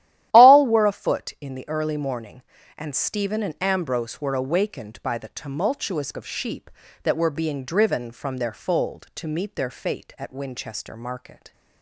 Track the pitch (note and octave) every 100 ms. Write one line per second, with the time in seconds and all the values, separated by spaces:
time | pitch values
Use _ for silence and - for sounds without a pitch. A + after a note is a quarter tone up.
0 | _ _ _ A3+ B3+ C#4+ C4+ A3 G#3 -
1 | E3 C3 - - C#3 C3 - D#3 D#3 D3+
2 | C#3 B2 A2 G#2 _ - - - D3+ -
3 | - G#3 G3 G#3+ G3+ - F#3+ F#3+ C#3+ B2
4 | A#2 - C#3 C3+ C3 F3 G#3 - G#2+ -
5 | - A#2 - - C#3+ C#3 G3+ C#4+ - E3
6 | C#3+ C3 - - - - - - - -
7 | E3+ D3+ E3 D3 D#3+ C#3+ B2+ F3+ G#3+ C3+
8 | A#2+ - C#3+ C3 A#2+ - - E3+ A2+ -
9 | - - D#3 D#3 G3+ - B2+ - F#3 B2+
10 | - - C3+ C3 C#3 B2 B2 - - A2+
11 | B2 B2+ - - - _ _ _